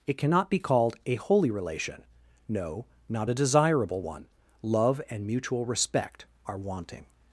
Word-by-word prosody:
It 140 Hz, -1 st, -1 dB
cannot 175 Hz, +7 st, +3 dB
be 195 Hz, -, +2 dB
called 115 Hz, -6 st, +2 dB
a 125 Hz, -, 0 dB
holy 200 Hz, -, +3 dB
relation, 100 Hz, -4 st, -6 dB, 0.4 s
no, 90 Hz, -7 st, -5 dB, 0.2 s
not 115 Hz, 0 st, -3 dB
a 120 Hz, -, +1 dB
desirable 145 Hz, -, +3 dB
one, 80 Hz, -4 st, -10 dB, 0.3 s
love 110 Hz, +5 st, +2 dB
and 105 Hz, -3 st, -7 dB
mutual 120 Hz, +2 st, -2 dB
respect 120 Hz, -4 st, -1 dB, 0.2 s
are 105 Hz, -2 st, -7 dB
wanting. 95 Hz, -3 st, -10 dB
120 Hz, 150 wpm, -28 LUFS, 100-140 Hz, 0.4 s, cannot